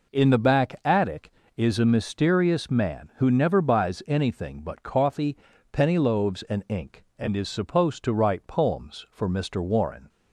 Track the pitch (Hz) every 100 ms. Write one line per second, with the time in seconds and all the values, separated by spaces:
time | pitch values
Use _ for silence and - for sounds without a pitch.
0 | _ 135 139 123 123 135 127 - 139 190
1 | 143 76 - _ _ - 117 107 117 117
2 | - - 151 180 175 165 - 123 95 65
3 | - _ 131 123 160 196 147 113 92 92
4 | - 147 135 - 73 69 80 78 - 131
5 | 139 - 147 139 _ _ _ - 147 175
6 | 135 107 101 92 - 104 - 98 69 -
7 | _ _ - 101 98 - 101 175 170 -
8 | - 110 107 92 - - 143 71 73 -
9 | - - 101 92 90 98 87 110 80 57
10 | - _ _